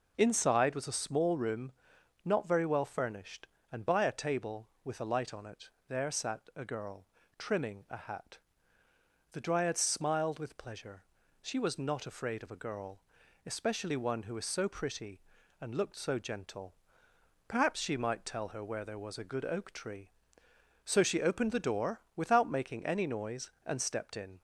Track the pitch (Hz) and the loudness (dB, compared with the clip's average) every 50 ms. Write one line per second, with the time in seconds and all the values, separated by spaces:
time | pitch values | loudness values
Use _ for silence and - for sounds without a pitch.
0 | _ _ _ - 220 233 226 - - 143 117 117 127 139 139 143 - 147 131 - | _ _ _ 4 6 6 6 6 4 6 8 8 6 6 4 -2 -4 -4 -4 -4
1 | - - 135 151 165 175 175 147 117 113 110 113 127 135 - _ _ - - - | -4 2 4 4 4 4 4 2 2 0 0 -2 -6 -10 -14 _ _ -20 -20 -20
2 | _ _ _ _ _ 175 202 - - 170 175 165 165 156 151 143 139 - - - | _ _ _ _ _ 2 2 2 4 4 2 4 4 4 4 2 2 0 0 0
3 | 131 117 107 101 92 - - - - _ _ _ _ _ - 117 104 - 175 202 | 0 0 -2 -6 -10 -12 -14 -16 -16 _ _ _ _ _ -10 -4 2 2 4 4
4 | 214 143 - - - 147 143 123 107 107 107 107 110 _ _ _ _ 135 117 - | 4 2 2 0 -2 0 0 0 -2 -4 -8 -8 -10 _ _ _ _ -10 -6 -4
5 | 120 110 117 127 123 - - 104 104 107 104 _ - - _ _ _ _ 131 127 | 0 2 2 0 0 -2 -8 -12 -12 -12 -14 _ -18 -20 _ _ _ _ -2 -2
6 | 139 151 143 - - 120 110 - _ - _ - 123 107 127 110 104 101 98 98 | 0 0 -2 -2 -2 -2 -4 -4 _ -16 _ -12 -8 -6 -6 -6 -6 -6 -8 -12
7 | 95 _ _ _ _ _ _ - - - 214 180 139 107 101 98 - _ 127 104 | -16 _ _ _ _ _ _ -12 -2 0 0 0 0 -2 -6 -8 -10 _ -12 -10
8 | - - 104 - - _ - - _ _ _ _ _ _ _ _ _ _ _ _ | -8 -8 -10 -10 -10 _ -20 -20 _ _ _ _ _ _ _ _ _ _ _ _
9 | _ _ _ _ _ _ - 143 120 170 170 170 175 170 165 - - - - - | _ _ _ _ _ _ -12 -6 0 2 2 4 4 2 2 2 2 0 0 0
10 | 151 151 156 156 156 160 151 147 151 139 - - - 120 110 - - 107 98 95 | 2 2 2 2 2 0 -2 -4 -8 -10 -10 -14 -12 -10 -12 -10 -12 -14 -16 -16
11 | _ _ _ _ _ _ _ _ - - - 262 233 170 139 - 135 139 147 143 | _ _ _ _ _ _ _ _ -10 -4 -2 0 0 0 0 0 0 0 0 -2
12 | - 127 - - - 120 113 110 - - 107 90 - 117 107 101 98 95 98 - | -4 -10 -8 -4 -2 -2 -2 -2 -4 -10 -10 -8 -6 -6 -4 -4 -6 -8 -10 -14
13 | _ _ _ - - - _ _ _ - - - - 233 226 - - 175 147 131 | _ _ _ -20 -20 -20 _ _ _ -8 -8 -2 -2 -2 -2 0 -2 -2 -2 0
14 | 117 120 117 113 101 104 120 110 - - - 185 190 202 - - 160 139 - - | 0 0 0 -2 -4 -6 -6 -6 -4 -2 0 0 0 -2 -2 -4 -4 -4 -4 -6
15 | 117 104 95 - - - - - _ _ _ _ 139 120 113 - 165 156 - - | -10 -10 -12 -16 -20 -20 -20 -20 _ _ _ _ -8 -4 -2 -2 -2 -2 -4 -6
16 | - - 135 117 - - 113 101 95 - - 101 95 92 _ _ _ _ _ _ | -2 0 0 0 0 -4 -6 -6 -6 -10 -10 -10 -12 -12 _ _ _ _ _ _
17 | _ _ _ _ _ _ _ _ _ _ - 240 277 - - - - - 151 123 | _ _ _ _ _ _ _ _ _ _ 2 2 2 2 2 -2 -2 0 0 2
18 | 120 117 113 - - - - 117 110 98 - 110 104 101 113 107 104 107 107 104 | 2 2 0 0 -4 -6 -6 -4 -6 -4 -6 -8 -6 -4 -4 -4 -4 -6 -8 -8
19 | 104 107 101 - 107 92 131 135 - - 165 196 196 - _ - - 113 101 98 | -8 -8 -8 -8 -8 -4 -4 -4 -2 0 -2 -2 -4 -8 _ -10 -8 -8 -10 -10
20 | 98 _ _ _ _ _ _ - _ _ _ _ _ _ _ _ _ - - 208 | -12 _ _ _ _ _ _ -20 _ _ _ _ _ _ _ _ _ 4 6 6
21 | 175 - - 160 143 165 175 - 240 220 226 240 - 135 110 101 113 165 226 - | 6 6 4 4 2 2 2 4 0 2 2 2 2 2 2 2 2 0 -2 -4
22 | _ _ _ - 165 - 233 240 - 143 139 135 131 - - 113 - - 170 202 | _ _ _ -4 4 6 6 6 6 4 0 -2 -2 -2 -6 -4 -2 0 0 0
23 | 190 151 120 107 107 107 120 127 - - _ _ _ - 156 123 - - - 120 | 0 0 0 -2 -2 -4 -4 -6 -10 -12 _ _ _ -4 -2 -2 -2 -2 -2 -4
24 | - - - 110 98 95 95 92 | -4 -4 -8 -8 -8 -8 -12 -16